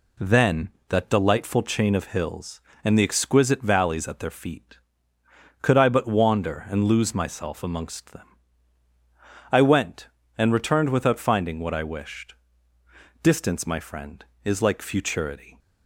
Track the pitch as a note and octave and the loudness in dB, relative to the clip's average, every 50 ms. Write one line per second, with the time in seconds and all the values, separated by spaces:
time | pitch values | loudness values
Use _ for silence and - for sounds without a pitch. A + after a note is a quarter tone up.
0 | _ _ _ _ G2 F#2 A2 B2 B2 G2+ E2 D#2+ D#2+ - _ _ _ _ - F#2 | _ _ _ _ -2 2 2 4 4 2 0 -2 -6 -8 _ _ _ _ -2 -2
1 | - _ - G#2 G2 G2+ G2+ A#2+ - - - B2 A#2 - - - G#2+ G#2 G2+ F#2+ | 0 _ 0 2 4 4 2 2 -2 -2 -2 -2 -2 -2 -2 0 0 2 2 0
2 | - - - F#2+ E2+ D2+ - E2+ - - - - _ _ _ _ _ G#2+ G#2+ A2 | -2 -4 -4 -4 -4 -4 -6 -12 -14 -16 -20 -20 _ _ _ _ _ 2 4 4
3 | G2+ - - - - _ - C3+ C3+ B2+ C3+ - - G#2 G2+ F#2 F#2 E2+ D#2+ E2 | 2 2 0 -6 -4 _ 2 2 4 2 -2 -2 0 0 2 2 2 0 -2 -6
4 | - - - _ - D#2+ - - - F2+ E2 - _ _ - _ _ _ _ _ | -6 -8 -10 _ -10 -10 -10 -10 -12 -12 -12 -12 _ _ -20 _ _ _ _ _
5 | _ _ _ _ _ _ _ - - _ _ _ - - C3 C3+ C3+ B2+ A#2+ C3 | _ _ _ _ _ _ _ -20 -20 _ _ _ 0 4 6 6 6 4 4 0
6 | - A#2+ G#2+ G#2+ A2+ A2 A2 G#2 F2 E2 D2 D#2 E2 - G2 G2+ G2+ G#2 A2+ A2+ | 0 2 2 4 4 4 2 0 -2 -4 -8 -10 -10 -4 -2 0 2 4 4 2
7 | A#2 - - F#2+ E2+ D2 - - E2+ D2+ C#2+ - - F2+ E2+ E2 E2 - - - | 2 0 -2 -4 -4 -4 -8 -10 -12 -12 -10 -8 -8 -6 -6 -6 -8 -10 -12 -18
8 | _ - - - - _ _ _ _ _ _ _ _ _ _ _ _ _ _ _ | _ -18 -20 -20 -20 _ _ _ _ _ _ _ _ _ _ _ _ _ _ _
9 | _ _ _ _ _ - - - - - - B2+ C#3 C3+ D3+ C#3+ G#2+ E2+ - - | _ _ _ _ _ -20 -20 -20 -6 2 4 4 6 6 6 4 2 -2 -10 -20
10 | - _ _ _ _ _ _ - A2+ A2+ A2+ A2+ - - D3+ D#3 D#3 C#3 C3 B2+ | -20 _ _ _ _ _ _ 0 0 2 2 0 0 0 0 0 2 0 0 0
11 | - C3 A2+ - - - A2 G2+ F2 E2+ D#2+ D#2+ E2 E2 D#2+ D#2+ D#2+ D#2 D#2+ D2+ | 0 0 -2 0 0 0 0 0 0 -4 -6 -6 -6 -4 -4 -4 -6 -6 -8 -10
12 | - - - - - - - _ _ _ _ _ _ _ _ _ _ _ _ - | -12 -14 -18 -20 -20 -20 -20 _ _ _ _ _ _ _ _ _ _ _ _ -20
13 | - _ _ _ - D#3+ D#3+ - - - F2 - - E2+ D#2+ D#2 - - - D#2 | -20 _ _ _ 2 2 2 2 -2 -4 -4 -4 -4 -6 -6 -6 -6 -10 -14 -14
14 | C#2+ D2 C#2+ - - _ _ _ _ G#2 G2+ G2 A2 G#2 G2 - - - - G2 | -14 -14 -18 -20 -20 _ _ _ _ -4 -2 2 2 0 0 -2 -8 -6 -6 -6
15 | - - - - D#2+ D2 C#2 - - - - _ _ _ _ _ _ | -4 -4 -6 -6 -6 -6 -8 -12 -18 -20 -20 _ _ _ _ _ _